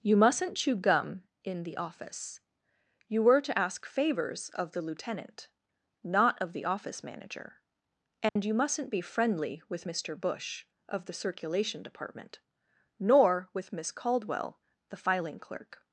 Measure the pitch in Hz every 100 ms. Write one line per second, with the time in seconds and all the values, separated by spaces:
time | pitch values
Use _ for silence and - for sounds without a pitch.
0 | 202 208 220 - 359 240 - 214 185 160
1 | 143 180 _ _ - 180 170 - 175 -
2 | - - - - _ _ _ _ _ _
3 | _ 220 220 269 277 - 185 - - -
4 | 311 208 - - - - 170 175 160 156
5 | - 196 - - - _ _ _ _ _
6 | - 190 240 - 180 170 - 196 - -
7 | 131 - - - - - _ _ _ _
8 | _ _ 214 208 202 220 294 - 277 190
9 | 170 - 233 175 139 147 _ 175 175 165
10 | - 160 180 - - - - _ - 196
11 | 185 175 196 175 160 180 214 - 185 -
12 | - - - - _ _ _ _ _ _
13 | 196 277 208 180 185 190 185 170 160 -
14 | 240 247 208 143 - - _ _ _ -
15 | 185 185 165 175 - - - - _